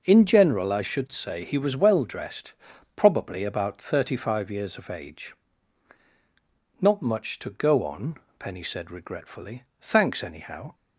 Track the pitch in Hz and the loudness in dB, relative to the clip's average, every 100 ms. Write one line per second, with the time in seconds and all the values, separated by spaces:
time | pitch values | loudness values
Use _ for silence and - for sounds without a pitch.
0 | - 220 208 214 185 104 95 101 101 - | 8 8 8 8 6 4 0 -2 -2 -4
1 | 131 - - 87 90 139 139 131 202 185 | -6 -8 -8 -8 -4 -4 -2 2 4 4
2 | 110 90 76 - - _ - - _ - | 0 -6 -10 -12 -18 _ -20 -20 _ 2
3 | 208 143 - 92 101 104 101 - - 147 | 4 4 -6 -6 -4 -2 -4 -6 -2 -2
4 | 127 127 123 107 98 101 98 - - 87 | 0 -2 -2 -2 -4 -6 -8 -10 -12 -12
5 | 73 78 - - _ _ _ _ _ _ | -12 -16 -18 -20 _ _ _ _ _ _
6 | _ _ _ _ _ _ _ _ 190 202 | _ _ _ _ _ _ _ _ 2 2
7 | 123 110 - - - 101 147 143 78 73 | -2 -4 -6 -10 -12 0 2 2 0 -6
8 | 131 156 _ _ - 92 85 92 82 87 | -8 -10 _ _ -12 -10 -10 -10 -10 -14
9 | - 90 - - 92 123 _ _ - 220 | -12 -12 -12 -16 -14 -14 _ _ 0 2
10 | 175 - 92 78 - 78 139 _ _ | 2 -4 -10 -12 -14 -14 -14 _ _